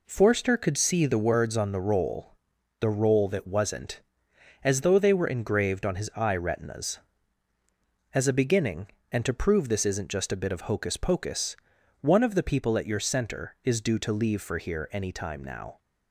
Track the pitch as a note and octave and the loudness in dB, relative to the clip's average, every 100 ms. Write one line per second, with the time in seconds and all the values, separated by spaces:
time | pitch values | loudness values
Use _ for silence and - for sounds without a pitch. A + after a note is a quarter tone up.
0 | _ - G3+ A#3+ - A#3+ - C#3+ - F3+ | _ 4 6 6 2 0 0 0 0 2
1 | C#3+ A2+ A2 A#2 A#2 A2+ G#2 G2 G2 G2+ | 2 2 4 2 2 0 0 -2 2 2
2 | C#2+ - - _ _ _ _ _ A2+ G#2 | 0 -4 -10 _ _ _ _ _ -2 2
3 | A2 G#2+ G2 G2 F#2 G2+ G#2 B1 C2 - | 4 4 4 -4 -2 -2 -2 -4 -12 -16
4 | _ _ _ _ - _ C3+ C3+ F3 F#3+ | _ _ _ _ -20 _ 0 2 4 4
5 | G3+ F#3+ E3+ B2 G#2+ G#2 G2 F#2+ G#2 F#2 | 4 2 0 -2 0 2 2 0 -4 -4
6 | G#2+ - A2 F#2 E2+ - - - - - | -8 -2 -2 0 -2 -4 -8 -10 -10 -10
7 | _ _ _ _ _ _ _ _ _ _ | _ _ _ _ _ _ _ _ _ _
8 | _ C3 C3 C3 C3+ G3 C3 D#2 G#2 _ | _ 0 2 2 2 2 2 -4 -12 _
9 | _ B2 A2+ B2+ - G#3 C3 G#2 G2+ G2 | _ -2 -2 0 2 2 2 0 0 -2
10 | F#2+ F#2+ - G2 F#2+ F2+ - G2+ F2 - | -4 -6 -4 -4 -4 -6 -4 -4 -4 -4
11 | - F3+ C#2 - - - _ _ _ _ | -2 -2 -2 -6 -8 -10 _ _ _ _
12 | C3+ G3 B3 F#3 - C#3 A#2 A2 E2 G#2 | 2 4 4 0 0 -2 0 -2 -2 -4
13 | - C3 A2+ - - _ - A#2 A#2 A2 | -2 -2 -4 -8 -12 _ -2 0 0 0
14 | - G#2+ A2+ G#2 - E2+ - D#2+ D#2 G#2 | 0 0 0 0 -4 -6 -4 -6 -6 -6
15 | F#2+ - F2 D2+ C2+ A#1+ G#1+ - _ _ | -6 -6 -8 -8 -10 -12 -12 -16 _ _
16 | _ | _